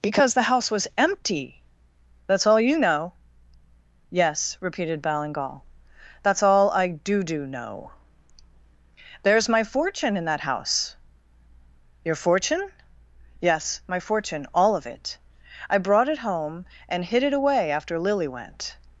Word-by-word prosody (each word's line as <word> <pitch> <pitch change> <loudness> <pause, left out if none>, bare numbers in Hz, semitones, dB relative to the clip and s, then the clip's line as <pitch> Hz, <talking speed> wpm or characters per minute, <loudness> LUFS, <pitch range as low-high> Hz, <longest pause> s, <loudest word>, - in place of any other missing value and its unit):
"'Because 230 +5 +4
the 250 -1 +3
house 255 -3 +2
was 210 -2 0
empty!' 195 - 0 0.6
"'That's 195 +2 +2
all 215 +1 +8
you 270 +8 +3
know.' 165 - +1 1.0
"'Yes,' 165 -4 +1
repeated 170 -3 -5
Ballingall, 150 -2 -4 0.6
'that's 200 0 +2
all 200 0 +6
I 185 -1 +2
do 180 +5 -2
do 160 -5 -5
know.' 135 -3 -11 1.3
"'There's 215 +3 +5
my 225 -1 +4
fortune 285 - -1
in 170 - -5
that 155 -2 -1
house!' - - -1 1.1
"'Your 160 -1 -1
fortune?' 305 - +1 0.7
"'Yes 165 -3 0
my 180 -1 -3
fortune; 180 -8 -4
all 200 +4 +5
of 155 -10 -6
it. - - -10 0.5
I 200 - +4
brought 205 +7 +3
it 310 -6 -3
home, 170 -2 -5 0.2
and 175 0 -3
hid 240 +7 +1
it 285 +1 +1
away 280 - +2
after 150 +3 -3
Lily 190 -2 0
went.' 125 - -10
190 Hz, 135 wpm, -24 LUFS, 155-220 Hz, 1.3 s, all